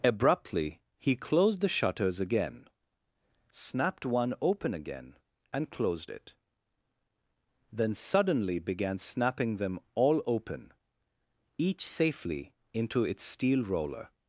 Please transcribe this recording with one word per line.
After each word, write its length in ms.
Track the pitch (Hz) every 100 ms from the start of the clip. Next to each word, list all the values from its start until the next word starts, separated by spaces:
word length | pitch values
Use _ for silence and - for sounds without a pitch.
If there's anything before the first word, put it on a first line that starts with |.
Abruptly 760 | 127 104 131 170 - 92 76 - _ _
he 180 | -
closed 460 | 127 - 156 202 196
the 60 | 190
shutters 520 | - 101 - 95 90
again, 480 | 92 113 78 60 - _ _ _ _ _ _ _ _
snapped 520 | - - 131 165 -
one 300 | 131 123 123 -
open 320 | 156 202 -
again 440 | 87 76 67 64 - _ _ _
and 160 | 135 156
closed 420 | - 107 85 -
it, 240 | 50 - _ _ _ _ _ _ _ _ _ _ _ _ _ _
then 240 | 113 110
suddenly 680 | 104 - 190 196 143 95 87
began 380 | 85 92 95 95
snapping 600 | - - 120 - 117 101
them 200 | 98 92 _ -
all 260 | 131 156 -
open, 460 | 113 - 69 90 _ _ _ _ _ _ _ _ -
each 280 | 175 185 -
safely 680 | - 160 - 87 76 71 _ _
into 320 | 113 113 127
its 180 | 95 -
steel 400 | - - 127 135
roller. 460 | 104 90 76 60 - _